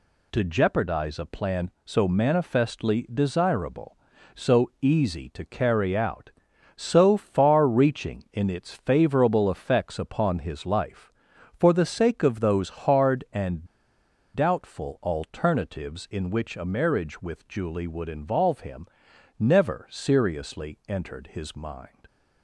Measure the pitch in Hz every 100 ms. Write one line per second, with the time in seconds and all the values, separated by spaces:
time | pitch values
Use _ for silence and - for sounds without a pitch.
0 | _ _ _ 123 92 82 175 - 90 80
1 | 78 78 80 - 98 90 87 _ - -
2 | 95 92 123 175 165 127 117 - 110 107
3 | - 120 143 165 185 120 76 - - _
4 | _ _ - - - 120 123 _ 135 160
5 | 123 80 71 - 85 - 123 113 95 98
6 | 110 - - _ _ _ _ - - 165
7 | 196 208 - - 143 151 143 113 147 -
8 | - - - - 101 90 - - - 139
9 | 160 135 123 110 101 90 - 123 - -
10 | 85 - 104 87 80 85 90 104 80 -
11 | - _ _ _ - _ 175 175 165 -
12 | 226 226 143 113 110 98 92 - - 139
13 | 135 131 - 104 92 82 87 _ _ _
14 | _ _ _ - 160 180 - - 104 78
15 | 90 80 80 - 175 151 85 - 71 85
16 | - 101 90 110 113 - 90 101 165 123
17 | 80 - 87 78 _ 107 87 85 87 80
18 | 80 76 76 117 185 151 73 65 85 _
19 | _ - _ _ 110 185 143 69 - -
20 | - 139 107 73 71 - 78 76 - 98
21 | 82 65 67 87 76 - 76 67 - _
22 | - _ _ _